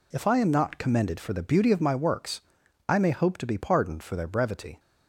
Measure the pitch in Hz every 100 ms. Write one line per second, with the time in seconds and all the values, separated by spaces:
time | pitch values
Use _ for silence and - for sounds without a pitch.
0 | _ 139 208 254 208 147 - - 127 120
1 | 104 85 - 92 87 170 233 185 151 131
2 | 160 - - - _ _ _ _ - 196
3 | 185 139 175 180 120 104 - 175 90 78
4 | - 87 85 110 123 98 - 90 _ _